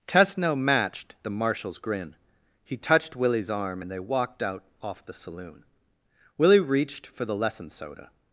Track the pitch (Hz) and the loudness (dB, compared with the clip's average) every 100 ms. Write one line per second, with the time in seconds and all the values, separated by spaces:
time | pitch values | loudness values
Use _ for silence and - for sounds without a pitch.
0 | - 185 190 190 170 139 135 135 98 - | 4 4 4 2 0 0 2 2 0 -6
1 | - - 107 104 113 113 101 85 113 98 | -16 -10 -8 -2 0 0 -6 -8 -4 -4
2 | 82 71 _ _ _ _ _ 127 - 160 | -6 -14 _ _ _ _ _ -10 2 2
3 | - 127 123 117 98 104 98 92 90 95 | 2 0 2 2 0 -2 -4 -6 -8 -8
4 | 98 131 123 - 104 95 _ _ 107 92 | -4 -2 -2 -4 -4 -4 _ _ -10 -10
5 | - - - 85 87 73 _ _ _ _ | -14 -14 -12 -12 -12 -16 _ _ _ _
6 | _ _ _ - 165 202 147 135 151 - | _ _ _ 2 6 6 6 2 2 -6
7 | - - 113 101 110 - 80 - 73 69 | -16 -8 -4 0 -2 -4 -14 -12 -12 -14
8 | - _ _ | -20 _ _